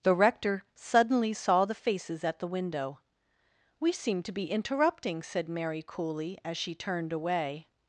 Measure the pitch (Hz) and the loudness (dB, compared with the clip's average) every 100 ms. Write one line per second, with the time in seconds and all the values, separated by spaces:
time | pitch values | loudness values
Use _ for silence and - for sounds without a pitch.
0 | 190 180 208 254 208 196 _ _ - 233 | 4 6 6 4 -4 -4 _ _ 4 4
1 | 233 254 220 214 - 180 196 220 - 190 | 6 2 2 -2 4 4 4 0 -2 -2
2 | - 165 170 - 175 185 180 151 135 143 | -4 -4 -4 -4 -4 -4 -2 -4 -6 -8
3 | _ _ _ _ _ _ _ _ 330 - | _ _ _ _ _ _ _ _ 0 0
4 | 247 185 175 190 165 214 - 277 311 - | -2 -2 -2 -6 -2 -2 -2 2 2 2
5 | 214 165 - 190 160 170 165 160 156 - | -6 -6 -4 -4 -2 -4 -4 -4 -8 -6
6 | 160 156 160 190 - 165 - 165 - 175 | -4 -4 -6 -8 -8 -6 -8 -8 -4 -4
7 | 160 160 170 175 143 147 - _ | -2 -4 0 0 -2 -6 -14 _